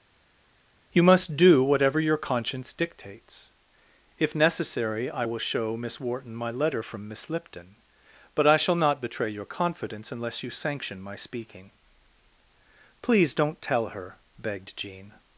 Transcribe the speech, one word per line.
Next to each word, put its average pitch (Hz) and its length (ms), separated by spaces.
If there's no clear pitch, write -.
You 170 80
must 180 360
do 156 260
whatever 139 380
your 156 160
conscience 127 560
dictates. - 800
If 156 180
necessary 131 720
I 127 160
will 117 160
show 113 380
Miss 117 240
Wharton 123 340
my 117 140
letter 131 320
from 107 260
Miss 107 220
Lipton, 101 460
but 147 140
I 156 100
shall 170 180
not 147 260
betray 117 280
your 104 160
confidence 110 680
unless 117 320
you 127 60
sanction 135 500
my 98 160
speaking." 104 580
"Please 196 320
don't 151 260
tell 117 280
her," 92 280
begged 101 380
Jean. 98 360